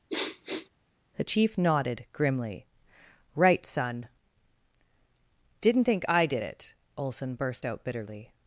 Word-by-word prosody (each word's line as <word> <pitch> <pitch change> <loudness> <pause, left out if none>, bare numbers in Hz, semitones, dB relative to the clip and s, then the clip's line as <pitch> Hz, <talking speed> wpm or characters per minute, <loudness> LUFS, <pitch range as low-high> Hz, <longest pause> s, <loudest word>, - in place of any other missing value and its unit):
The - - -2
Chief 220 0 +4
nodded 140 - +1
grimly. 130 -9 -2 0.7
"Right, 180 +1 +6
son." 120 -1 -2 1.5
"didn't 240 +3 +5
think 225 -8 +2
I 170 0 +5
did 140 -5 -1
it," - - -6 0.2
Olson 135 -2 -5
burst 130 0 -3
out 115 -4 -5
bitterly. 110 -2 -9
135 Hz, 105 wpm, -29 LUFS, 120-175 Hz, 1.5 s, Right